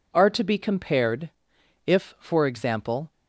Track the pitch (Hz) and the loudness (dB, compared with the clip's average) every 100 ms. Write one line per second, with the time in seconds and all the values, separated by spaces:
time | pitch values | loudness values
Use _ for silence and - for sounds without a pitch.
0 | _ 170 202 208 190 208 - 190 - 139 | _ 4 4 2 -2 -2 -2 -4 0 0
1 | 117 120 165 _ _ _ _ _ - 185 | 0 -2 -8 _ _ _ _ _ 0 0
2 | - _ - 165 143 117 123 110 110 120 | 0 _ -2 0 0 -2 -4 -4 -4 -6
3 | 156 _ | -6 _